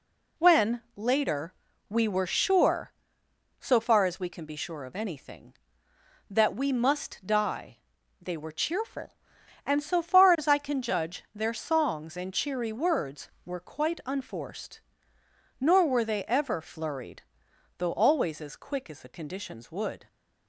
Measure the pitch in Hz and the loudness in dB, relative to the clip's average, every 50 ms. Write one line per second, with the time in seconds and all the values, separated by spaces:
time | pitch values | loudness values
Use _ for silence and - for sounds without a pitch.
0 | _ _ _ _ _ _ _ _ 311 359 339 262 208 220 240 240 _ _ _ 202 | _ _ _ _ _ _ _ _ 6 6 6 6 4 2 0 -4 _ _ _ -4
1 | 214 240 262 294 277 196 151 143 151 180 _ _ _ _ _ _ _ _ 202 233 | 0 0 0 2 0 -2 -2 -4 -6 -10 _ _ _ _ _ _ _ _ 0 0
2 | 226 214 190 190 185 170 - - - - 381 370 294 180 131 80 - - _ _ | 0 2 2 0 0 0 -2 -2 0 4 4 6 6 4 2 0 -6 -12 _ _
3 | _ _ _ _ _ _ _ _ _ _ _ _ - - 262 226 226 - 226 208 | _ _ _ _ _ _ _ _ _ _ _ _ 0 2 2 2 4 4 4 4
4 | 190 185 175 - 190 175 - 180 160 147 156 147 - - 170 151 135 127 131 190 | 4 2 0 -4 -8 -8 -6 -10 -10 -10 -8 -10 -8 -8 -8 -10 -10 -8 -8 -6
5 | 226 214 156 135 _ - 101 73 - 123 - _ _ _ _ _ _ _ _ _ | -6 -6 -6 -8 _ -16 -16 -16 -16 -20 -20 _ _ _ _ _ _ _ _ _
6 | _ _ _ _ _ _ 190 214 214 - 190 208 277 277 269 240 233 262 294 302 | _ _ _ _ _ _ 2 2 2 2 2 -2 -2 -2 0 2 2 2 0 0
7 | - - - - - 185 214 208 214 185 127 - - - 120 _ _ _ _ _ | -4 -14 -16 -14 -4 0 0 0 0 0 -4 -6 -10 -14 -20 _ _ _ _ _
8 | _ _ _ _ - - 170 156 147 156 151 - - - 330 392 453 - - - | _ _ _ _ -8 -6 -6 -6 -6 -8 -6 -6 -4 -2 -2 -4 -4 -6 -10 -12
9 | - - _ _ _ _ _ _ _ - - - _ - 285 294 294 - 359 349 | -12 -12 _ _ _ _ _ _ _ -20 -20 -12 _ -2 -2 -2 0 0 0 0
10 | 330 - - 370 381 381 349 330 277 302 285 285 - - 294 269 240 - 190 175 | 0 6 8 8 8 8 6 4 4 0 0 0 0 -4 -4 -4 -2 -2 0 0
11 | 160 170 175 - - _ _ 202 220 226 233 - - - 330 320 311 240 165 151 | -2 -4 -6 -14 -16 _ _ -4 -4 -4 -4 -6 -4 0 2 2 2 2 -2 -4
12 | 151 165 - 175 185 190 185 - - 285 269 254 240 220 214 226 302 359 330 214 | -8 -10 -8 -8 -8 -6 -4 -4 -4 -4 -4 -2 -4 -4 -4 -2 0 0 0 0
13 | 151 135 147 - - - _ _ _ 175 180 175 _ - - - 302 320 339 - | -2 -4 -8 -12 -18 -20 _ _ _ -8 -8 -8 _ -12 -4 -2 -2 -2 -2 -4
14 | - 254 277 277 254 - - 170 143 107 - - - - - - _ _ _ _ | -4 -4 -4 -4 -4 -4 -6 -6 -6 -6 -10 -14 -14 -16 -18 -20 _ _ _ _
15 | _ _ _ _ _ _ _ _ _ _ _ _ 254 302 359 381 349 294 254 240 | _ _ _ _ _ _ _ _ _ _ _ _ 2 4 6 6 6 4 2 0
16 | 226 214 214 208 - - 233 277 285 - 214 160 - - - 156 160 156 143 135 | 0 0 -2 -2 0 0 0 0 0 0 -4 -4 -4 -10 -8 -4 -4 -4 -4 -4
17 | 113 87 - - _ _ _ _ _ _ _ _ _ _ _ _ 180 175 - - | -8 -10 -14 -16 _ _ _ _ _ _ _ _ _ _ _ _ -2 -2 2 4
18 | 208 262 320 302 214 165 151 - 156 147 - - - - 285 269 - - 151 - | 4 4 4 2 0 -2 -2 -8 -10 -12 -12 -16 -8 -6 -6 -6 -6 -8 -16 -14
19 | - - - - 156 143 175 196 - - - 113 120 - 175 185 220 175 117 92 | -14 -16 -10 -10 -8 -8 -8 -8 -8 -10 -12 -14 -12 -10 -6 -4 -4 -4 -6 -8
20 | - _ _ _ _ _ _ _ _ | -16 _ _ _ _ _ _ _ _